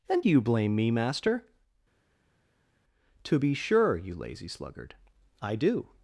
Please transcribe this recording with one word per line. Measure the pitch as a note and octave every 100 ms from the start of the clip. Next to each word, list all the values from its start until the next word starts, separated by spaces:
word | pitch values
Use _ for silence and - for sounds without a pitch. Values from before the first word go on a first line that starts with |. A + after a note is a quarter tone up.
| -
"And | F4+
do | C4+
you | D3
blame | A2+ A2+ G#2+ G#2+
me, | A2+
master?" | A#2 A#2 D3 A3 A#3 - _ _ _ _ _ _ _ _ _ _ _ _ _ _ _ _ _
"To | - D3+
be | C#3+
sure, | C#3 - A3 G#3+ F2+
you | F#2+
lazy | F2 A1+ - -
sluggard, | - C#2 - B1 - _ _ _ _
I | G#2 A2
do." | D#3+ A#3+ - _